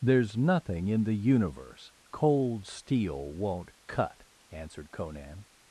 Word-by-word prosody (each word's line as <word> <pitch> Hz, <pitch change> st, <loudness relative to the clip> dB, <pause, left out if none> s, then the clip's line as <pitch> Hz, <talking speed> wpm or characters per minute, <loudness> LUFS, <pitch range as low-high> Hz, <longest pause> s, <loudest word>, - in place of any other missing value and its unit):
'There's 125 Hz, -4 st, +5 dB
nothing 125 Hz, -, +2 dB
in 110 Hz, +1 st, +3 dB
the 110 Hz, +1 st, 0 dB
universe 105 Hz, -, +1 dB, 0.2 s
cold 130 Hz, -8 st, +2 dB
steel 95 Hz, -, -3 dB
won't 90 Hz, 0 st, -4 dB, 0.2 s
cut,' -, -, -3 dB, 0.3 s
answered 80 Hz, -1 st, -13 dB
Conan. 75 Hz, +4 st, -11 dB
105 Hz, 115 wpm, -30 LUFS, 85-125 Hz, 0.3 s, There's